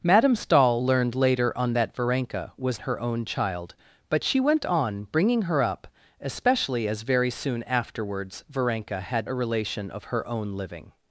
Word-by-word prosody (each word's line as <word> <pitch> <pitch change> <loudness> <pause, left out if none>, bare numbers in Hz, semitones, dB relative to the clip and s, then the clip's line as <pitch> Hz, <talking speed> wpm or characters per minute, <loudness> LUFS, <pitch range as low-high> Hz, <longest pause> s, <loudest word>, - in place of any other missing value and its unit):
Madame 220 +9 +7
Stahl 125 - +4
learned 125 -2 +2
later 130 -2 +2
on 125 -1 0
that 120 -2 +1
Varenka 125 0 -2
was 130 -4 -3
her - - -3
own 120 -1 -2
child, 90 -4 -4 0.3
but 155 - +2
she 265 - +2
went 300 +3 +3
on 115 - 0
bringing 205 - +2
her 160 -6 +1
up, 120 - -2 0.3
especially 135 - +1
as 105 0 -3
very 125 +1 +2
soon 120 -2 -4
afterwards 105 -6 -4
Varenka 115 -7 -2
had 115 +4 -3
a 130 - -3
relation 110 -4 -2
of 105 +2 -10
her 120 -2 -3
own 105 -4 -5
living. 90 -4 -9
120 Hz, 170 wpm, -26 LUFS, 110-130 Hz, 0.3 s, Madame